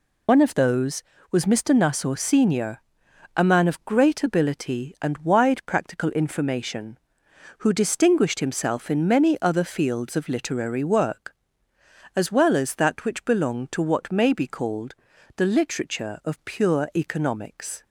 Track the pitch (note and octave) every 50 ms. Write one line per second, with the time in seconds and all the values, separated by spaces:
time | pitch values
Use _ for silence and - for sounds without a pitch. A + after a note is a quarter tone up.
0 | _ _ _ _ _ - A#3+ C#4 D4+ C#4 - - C3+ B2+ B2 B2+ C3 C3+ - -
1 | _ _ _ _ _ _ - F3+ - G3 A#3 A3+ - - C#4+ B3 F3+ D3+ C3+ -
2 | - C3+ C3 - - - - C#4 C4 G3+ C#3+ B2 A2+ A2 A2 - _ _ _ _
3 | _ _ _ _ - - _ - F3+ F#3 F#3 F3+ F3 F3 E3 - _ - G#3+ A#3
4 | C4+ D#4 D4+ - - C4 - F3 D3+ C#3+ C#3+ _ - - B2+ A#2+ B2 D3 - _
5 | - D3 D3 D3 D3+ D#3+ F#3 A3 B3 C4+ C4 - _ - - E3 - - - -
6 | - D#3+ - D#3 D#3 D3 - - D3 C#3 C3 B2 A#2+ - - A2+ G#2+ A2 A#2 _
7 | _ _ _ _ _ _ _ _ - - - _ - A3 G3 - G#3 - - _
8 | D#4+ F4+ F4+ D#4 G#3 D#3+ - - D3 C3+ B2+ - - B2 A#2 B2 - - D3+ D3
9 | D#3+ F3+ A3+ C#4 D4+ E4 D#4 - - F3+ E3 F3 F3 - - - D3+ B2+ A#2+ A#2
10 | A#2+ A#2 - D#3 D3 - B2+ A#2+ - - C3+ B2 A2+ A#2 A#2 B2+ C#3 D#3+ G#3 A3
11 | E3 A2 - _ _ - _ _ _ _ _ _ _ _ _ _ _ _ _ -
12 | - - _ G3 F#3 - G3+ B3+ D#4+ E4+ A3+ C#3+ C3+ - - - D#3+ D#3 - -
13 | - A3+ - - _ - A#3+ G#3 D#3 B2 A#2+ A#2+ B2+ - - - E3 D#3 D#3+ -
14 | - - F3+ G3+ A3 C4+ C4+ - C#3 - - - C3 A2+ G#2+ G#2+ A2 B2+ - _
15 | _ _ _ _ _ _ _ - F#3 F#3+ G#3 D4+ E4 - - - - _ - -
16 | A#2 G#2+ G#2 - _ D#3+ D3+ _ _ - - - A3 F#3 D#3+ C#3+ D3 - _ E3+
17 | D#3 - - D#3 D3+ C#3 A2+ G#2+ G#2 - _ - - - - - _ _